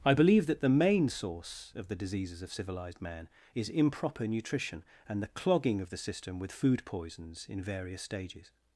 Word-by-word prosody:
I 140 0 +7
believe 180 +6 +8
that 155 - 0
the 135 - +4
main 165 +2 +6
source 85 -7 -7
of - - -9
the - - -5
diseases 95 -3 -5
of 90 -1 -10
civilized 90 -4 -8
man 85 -2 -9 0.3
is 115 -3 -2
improper 150 -2 +1
nutrition, 110 0 -3 0.2
and 105 -2 -3
the 105 - -5
clogging 130 - +2
of 90 - -8
the - - -9
system 90 -1 -7
with 95 0 -7
food 130 -3 +2
poisons 85 -2 -10
in 95 -2 -7
various 95 -1 -7
stages. 95 -4 -9
100 Hz, 185 wpm, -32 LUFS, 90-135 Hz, 0.3 s, believe